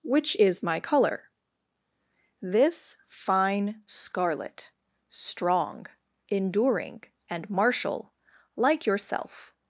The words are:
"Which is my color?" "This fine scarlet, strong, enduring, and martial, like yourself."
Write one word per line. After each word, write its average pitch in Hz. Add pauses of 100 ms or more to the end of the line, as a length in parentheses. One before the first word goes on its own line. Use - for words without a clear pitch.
"Which 285
is 190
my 170
color?" 220 (1080)
"This 226 (100)
fine 202
scarlet, - (400)
strong, - (420)
enduring, 196 (260)
and 170
martial, 214 (460)
like 302
yourself." - (140)